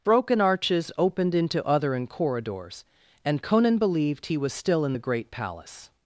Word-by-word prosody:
Broken 235 Hz, +1 st, +4 dB
arches 185 Hz, -3 st, +2 dB
opened 180 Hz, +1 st, +1 dB
into 165 Hz, -1 st, 0 dB
other 145 Hz, -1 st, +1 dB
and 125 Hz, -1 st, -4 dB
corridors, 110 Hz, -, -5 dB, 0.4 s
and 145 Hz, -1 st, -1 dB
Conan 230 Hz, +2 st, +4 dB
believed 155 Hz, -9 st, 0 dB
he 160 Hz, -3 st, -2 dB
was 140 Hz, -1 st, -3 dB
still 165 Hz, -5 st, 0 dB
in 135 Hz, -, -2 dB
the 130 Hz, -, -3 dB
great 120 Hz, -2 st, -4 dB
palace. 90 Hz, -, -10 dB
150 Hz, 170 wpm, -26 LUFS, 125-185 Hz, 0.4 s, Broken